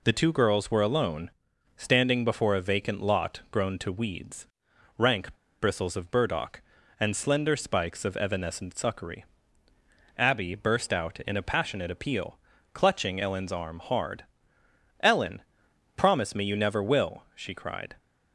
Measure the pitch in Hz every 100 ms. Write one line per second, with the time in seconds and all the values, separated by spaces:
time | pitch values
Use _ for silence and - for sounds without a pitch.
0 | - 110 160 156 113 104 - 110 104 151
1 | 110 78 87 _ _ _ _ - - 127
2 | 127 123 117 - 110 98 92 101 107 98
3 | 101 101 80 - - 110 95 95 - 92
4 | 113 82 - - - _ _ _ _ -
5 | 120 104 - - _ _ 104 - 92 98
6 | 85 123 110 80 - - _ _ _ _
7 | 107 101 - 143 151 147 - 95 85 -
8 | 101 - 98 95 87 - 90 - 120 -
9 | 85 - - _ _ _ _ _ _ _
10 | _ - 123 127 87 87 110 117 - 92
11 | 82 - - 101 - - - 101 87 90
12 | 143 117 85 - _ _ _ - 190 -
13 | 101 92 98 95 92 90 82 82 - 120
14 | 80 - - _ _ _ _ _ _ _
15 | 208 214 90 101 _ _ _ _ _ -
16 | 190 170 101 104 101 101 104 104 101 139
17 | 90 - _ - - 92 - - - -
18 | _ _ _